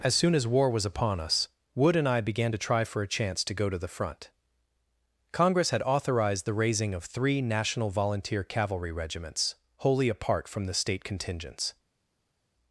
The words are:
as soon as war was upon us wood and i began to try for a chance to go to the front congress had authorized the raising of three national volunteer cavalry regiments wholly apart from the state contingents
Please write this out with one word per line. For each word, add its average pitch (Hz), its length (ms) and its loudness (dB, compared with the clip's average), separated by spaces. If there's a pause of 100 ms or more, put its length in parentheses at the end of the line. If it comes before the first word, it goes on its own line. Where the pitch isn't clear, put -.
as 131 120 2
soon 170 180 4
as 131 140 4
war 131 240 4
was 113 120 0
upon 101 360 0
us - 280 -2 (280)
wood 151 200 4
and 151 140 4
i 120 120 2
began 113 320 0
to 110 80 -2
try 113 260 2
for 107 180 -4
a 101 40 -2
chance 95 360 -2
to 104 120 -4
go 101 140 0
to 95 80 -2
the 87 120 -6
front - 420 -8 (1000)
congress 175 380 2
had 110 120 4
authorized 120 600 2
the 113 80 -2
raising 107 420 0
of 87 80 -6
three 139 380 0
national 110 500 0
volunteer 101 540 -2
cavalry 95 480 -2
regiments 80 640 -6 (220)
wholly 135 300 2
apart 101 380 -2
from 101 200 -6
the 92 80 -4
state - 280 -2
contingents 85 720 -8 (960)